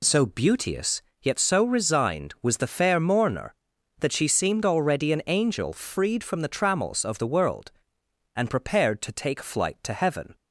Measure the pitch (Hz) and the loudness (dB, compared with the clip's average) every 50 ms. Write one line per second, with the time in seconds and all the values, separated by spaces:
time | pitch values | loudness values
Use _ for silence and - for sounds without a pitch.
0 | - - - 147 135 101 - - 120 185 240 254 - 101 73 64 - - - - | 2 2 4 4 2 2 0 0 2 2 2 2 0 -4 -4 -4 -4 -4 -4 -4
1 | _ _ _ _ - 135 127 - - - 185 196 226 247 247 240 190 - 160 147 | _ _ _ _ -4 -4 -2 0 0 2 4 2 2 2 2 0 2 2 2 2
2 | 127 98 80 76 71 71 - _ - 120 113 - 131 - - - 180 185 180 170 | 2 0 -2 -4 -8 -10 -12 _ 0 0 0 0 -2 -4 0 2 2 4 4 2
3 | 160 180 196 214 226 175 101 73 - - _ _ _ _ _ _ _ _ _ _ | 2 2 4 4 2 2 0 -4 -8 -12 _ _ _ _ _ _ _ _ _ _
4 | - 143 - - 156 143 - - 185 190 208 220 214 196 170 160 147 151 147 139 | -2 -2 0 0 0 2 2 2 2 2 0 2 2 2 2 2 2 2 2 2
5 | 156 151 156 156 - - 175 202 226 233 - - 90 73 80 - - - - 190 | 2 0 0 0 0 0 0 0 2 0 0 -2 -4 -4 -6 -8 -10 -6 -2 0
6 | 190 208 226 233 - - - 170 156 139 - - 208 196 190 165 101 76 - - | 0 0 0 -2 -4 -4 -4 -4 -4 -4 -2 -2 0 0 0 0 -2 -4 -4 -4
7 | - 104 110 - 120 117 143 180 185 131 69 50 - - _ _ _ _ _ _ | -4 -4 -2 -2 -2 0 2 2 2 2 -2 -4 -12 -20 _ _ _ _ _ _
8 | _ _ _ _ _ _ _ - 123 113 - 127 - - - 214 160 110 107 - | _ _ _ _ _ _ _ -4 -4 -2 -2 -4 -2 0 2 4 4 4 2 -2
9 | - - - - - 143 135 - - - - 110 90 78 - _ - - 107 - | -6 -10 -10 -6 -4 -4 -4 -4 -8 -6 -2 -2 -2 -2 -2 _ -8 -8 -4 0
10 | 185 185 147 87 69 - - _ _ _ | 0 0 0 -4 -10 -12 -16 _ _ _